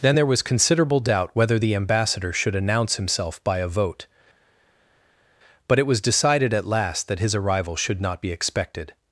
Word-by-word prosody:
Then 140 +2 +4
there 150 -1 +4
was 130 -3 +2
considerable 145 +3 +3
doubt 105 -7 0
whether 115 0 +2
the 110 -1 +1
ambassador 100 -3 -1
should 110 - 0
announce 105 +3 0
himself 95 -4 -3
by 95 - -1
a 90 - -3
vote, 90 -1 -4 1.6
but 125 0 +4
it 140 - +2
was 125 -6 +1
decided 130 +3 +3
at 105 -1 -1
last 105 -7 -2
that 100 -2 -4
his 110 -1 0
arrival 95 -4 -2
should 95 +2 -2
not 90 -3 -5
be 95 - -6
expected. 85 - -4
105 Hz, 180 wpm, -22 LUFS, 95-120 Hz, 1.6 s, Then